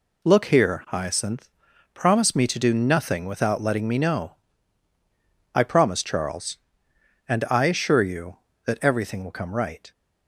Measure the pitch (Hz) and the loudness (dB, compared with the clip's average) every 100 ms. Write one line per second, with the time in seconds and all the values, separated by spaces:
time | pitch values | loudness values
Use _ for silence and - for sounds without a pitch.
0 | _ _ 160 202 - 143 92 87 - 92 | _ _ 2 2 6 4 4 -2 -6 -6
1 | 92 - 101 120 _ _ _ _ _ - | -4 -4 -6 -8 _ _ _ _ _ 0
2 | 175 214 220 139 123 120 120 113 123 160 | 2 4 2 2 0 2 2 2 2 0
3 | - 87 92 98 110 104 107 107 110 123 | 0 -6 -4 -2 -2 0 -2 -2 -2 -2
4 | 160 143 82 _ _ _ _ _ _ _ | 0 -2 -6 _ _ _ _ _ _ _
5 | _ _ _ _ _ 131 120 170 127 90 | _ _ _ _ _ -2 2 2 2 0
6 | - 90 73 71 - - _ _ _ _ | -4 -4 -4 -6 -10 -14 _ _ _ _
7 | _ _ - 117 - 123 143 180 - 143 | _ _ -4 -4 0 2 2 0 2 2
8 | 95 87 85 - _ _ - 117 143 120 | 2 -4 -12 -16 _ _ -6 0 0 0
9 | 98 95 92 - 90 107 92 80 - _ | -4 -8 -10 -8 -6 -4 -6 -8 -20 _
10 | _ _ | _ _